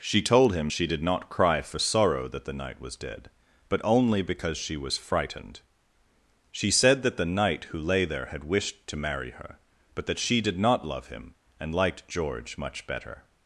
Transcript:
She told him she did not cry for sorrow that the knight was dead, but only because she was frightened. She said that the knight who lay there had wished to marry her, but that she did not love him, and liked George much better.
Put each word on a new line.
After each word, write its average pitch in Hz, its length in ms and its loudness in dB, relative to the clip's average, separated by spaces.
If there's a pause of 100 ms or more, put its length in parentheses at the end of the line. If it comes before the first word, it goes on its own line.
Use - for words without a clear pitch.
She 104 200 2
told 120 320 6
him 76 160 -2
she - 180 -2
did 78 160 -2
not 90 260 0
cry 82 320 4
for - 160 -12
sorrow 76 520 2
that 67 160 -8
the 69 80 -6
knight 67 260 -8
was 65 160 -12
dead, 62 340 -12 (400)
but 98 140 2
only 113 400 4
because 85 340 -2
she - 200 -6
was 67 200 -4
frightened. - 600 -4 (960)
She 104 180 0
said 127 320 6
that 123 140 0
the 87 80 0
knight 92 400 0
who - 160 -8
lay 92 240 2
there 71 220 -4
had 73 180 -10
wished 95 420 -2
to - 100 -8
marry 69 340 -6
her, - 280 -18 (360)
but 87 100 -6
that - 140 -2
she 120 240 0
did 98 160 -2
not 117 260 2
love 67 220 -8
him, 57 260 -14 (260)
and 78 160 -6
liked 90 320 0
George 67 520 -6
much 69 260 -8
better. 60 400 -10 (220)